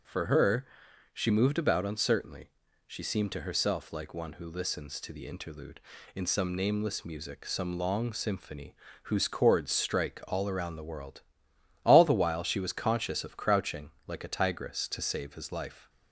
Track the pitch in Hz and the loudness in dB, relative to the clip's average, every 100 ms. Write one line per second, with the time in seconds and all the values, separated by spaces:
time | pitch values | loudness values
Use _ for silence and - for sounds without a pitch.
0 | - 92 87 151 107 120 - - - - | -4 -4 2 4 6 4 -2 -20 -20 -20
1 | _ - 117 104 131 147 143 87 98 107 | _ -2 2 6 4 4 2 2 0 -2
2 | - 110 - 71 76 _ _ _ _ - | 2 0 0 -14 -16 _ _ _ _ -10
3 | - 107 104 92 78 85 107 87 - 78 | -4 -2 -2 -4 -4 -2 0 -2 -6 -10
4 | 78 85 82 - 85 90 90 - 71 - | -8 -8 -8 -8 -8 -6 -4 -6 -8 -10
5 | - 76 64 - - 73 69 - - - | -10 -10 -10 -10 -10 -10 -12 -14 -20 -20
6 | - 95 95 - 92 90 98 104 107 - | -12 -6 -2 0 0 0 0 0 -2 -4
7 | 85 76 76 69 - - 90 87 90 113 | -8 -8 -10 -12 -8 -4 -2 -2 0 0
8 | 117 110 - 98 - 73 73 _ - - | -2 -4 -4 -4 -6 -12 -12 _ -20 -20
9 | - 104 - - 120 90 73 - - 98 | -2 0 0 4 6 6 2 -4 0 0
10 | 78 - - 92 101 95 87 80 78 78 | -2 -6 -4 -2 0 -2 -4 -6 -8 -8
11 | 69 - _ _ _ _ _ _ - 143 | -10 -16 _ _ _ _ _ _ 8 10
12 | 160 110 85 82 90 104 92 - 113 113 | 10 4 4 0 -2 -4 -4 0 0 2
13 | - - - - - 101 - 78 76 _ | 0 -4 -6 -4 2 2 2 -8 -10 _
14 | - 82 - - 95 90 - - - - | -10 -8 -8 0 0 0 -8 -8 -6 -6
15 | - 78 71 - - 85 69 - - _ | -4 -4 -6 -10 -8 -6 -6 -10 -20 _
16 | _ | _